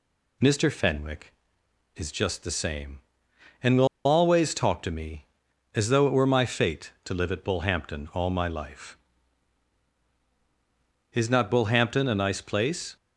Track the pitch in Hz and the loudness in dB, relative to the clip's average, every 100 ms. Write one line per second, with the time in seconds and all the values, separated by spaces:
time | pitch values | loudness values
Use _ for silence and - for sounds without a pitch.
0 | _ _ _ _ 131 143 156 - 92 73 | _ _ _ _ 2 4 0 2 -2 -2
1 | 73 76 - _ _ _ _ _ _ - | -8 -12 -16 _ _ _ _ _ _ -10
2 | 73 - 95 - 90 - 87 73 71 67 | -10 -2 -2 -2 -6 -4 -4 -6 -10 -14
3 | _ _ _ _ - _ 127 127 131 _ | _ _ _ _ -20 _ 2 4 4 _
4 | 135 156 175 170 156 - 110 87 92 80 | 2 4 4 4 2 0 0 0 -4 -6
5 | 80 78 _ _ _ _ _ 123 107 139 | -8 -12 _ _ _ _ _ -4 2 2
6 | 143 135 135 131 123 - 107 90 - _ | 4 2 2 2 0 0 -2 -2 -14 _
7 | - 90 87 90 - 92 90 87 - 76 | -8 -4 -2 -4 -4 -2 0 -2 -4 -12
8 | 76 92 90 90 87 78 73 73 - - | -8 -4 -2 -2 -2 -4 -10 -14 -20 -20
9 | _ _ _ _ _ _ _ _ _ _ | _ _ _ _ _ _ _ _ _ _
10 | _ _ _ _ _ _ _ _ _ _ | _ _ _ _ _ _ _ _ _ _
11 | _ 120 113 127 101 120 107 120 117 139 | _ -4 2 2 2 0 4 2 2 0
12 | 135 101 98 95 - 104 123 175 - - | 0 0 0 -2 -4 -2 -2 -4 -10 -16
13 | _ | _